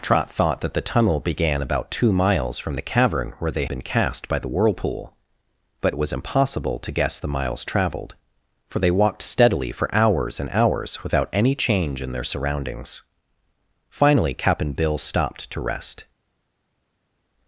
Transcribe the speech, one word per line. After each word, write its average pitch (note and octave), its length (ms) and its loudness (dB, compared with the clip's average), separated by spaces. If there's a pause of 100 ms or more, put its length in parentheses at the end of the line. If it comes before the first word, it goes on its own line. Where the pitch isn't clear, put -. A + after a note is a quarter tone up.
Trot - 300 0
thought D#2+ 300 0
that F2 120 -4
the D#2+ 80 -2
tunnel G2+ 380 0
began D2+ 420 0
about C#2 300 -2
two A2+ 200 2
miles F2+ 460 2
from - 160 -4
the C2 80 -4
cavern D#2+ 580 0
where D#2+ 120 -2
they D2 180 -2
been C2 140 -6
cast - 460 -2
by D2 100 0
the C2+ 100 -4
whirlpool, C#2 680 0 (680)
but E2+ 160 0
it C#2 80 -2
was D2 160 -2
impossible C#2+ 680 0
to - 120 -6
guess D2 280 0
the - 80 -4
miles C2+ 380 -2
traveled, F2 500 -2 (540)
for - 100 -4
they F2+ 120 4
walked G2 300 2
steadily D#2+ 500 4
for - 220 -4
hours F#2+ 460 2
and C#2+ 120 -2
hours E2+ 520 0
without D2 300 0
any A#2+ 220 2
change D#2+ 460 0
in B1+ 120 -6
their B1 100 -4
surroundings. C2+ 800 -2 (880)
Finally B2 440 4
Cap'n D#2 400 0
Bill D#2 240 0
stopped - 540 -2
to D2+ 100 -6
rest. - 440 -4 (1400)